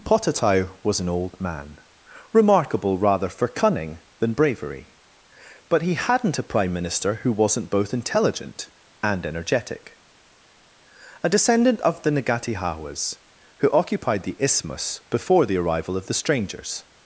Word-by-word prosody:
Potatau 100 - +2
was 105 -1 +1
an 90 - -4
old 90 +1 -4
man, 75 -5 -8 0.5
remarkable 190 - +4
rather 100 -1 +2
for 120 +7 -2
cunning 120 - -1 0.2
than 115 0 0
bravery; 145 -5 -2 0.7
but 165 -2 +3
he 175 +2 0
hadn't 230 - +1
a - - -2
Prime 90 -3 -1
Minister 85 +4 -1
who 125 +2 -1
wasn't 105 -1 +1
both 100 +2 -1
intelligent 120 -2 -2 0.3
and 100 -5 -1
energetic, 85 +2 -4 1.2
a - - +2
descendant 235 +3 +5
of 165 0 +1
the 150 - +2
Ngatihahuas, 115 - -3 0.4
who - - +3
occupied - - +1
the - - -7
isthmus - - 0
before 180 +10 +3
the 95 -5 -1
arrival 85 +1 -2
of 95 0 -6
the - - -3
strangers. - - -2
105 Hz, 135 wpm, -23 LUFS, -, 1.2 s, descendant